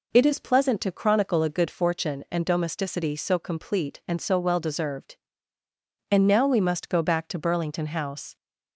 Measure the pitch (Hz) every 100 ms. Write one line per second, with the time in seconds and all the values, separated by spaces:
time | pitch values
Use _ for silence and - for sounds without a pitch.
0 | _ 240 277 277 - 254 269 220 196 -
1 | 214 214 196 165 160 156 170 - 175 175
2 | 160 139 - 170 165 175 170 - 190 -
3 | 160 147 - 180 - 160 - 202 147 -
4 | - 170 - 185 175 175 160 151 156 139
5 | - - _ _ _ _ _ _ _ _
6 | _ 196 196 202 277 247 180 180 - 175
7 | 165 160 - 160 170 175 156 156 151 165
8 | 143 143 - - _ _ _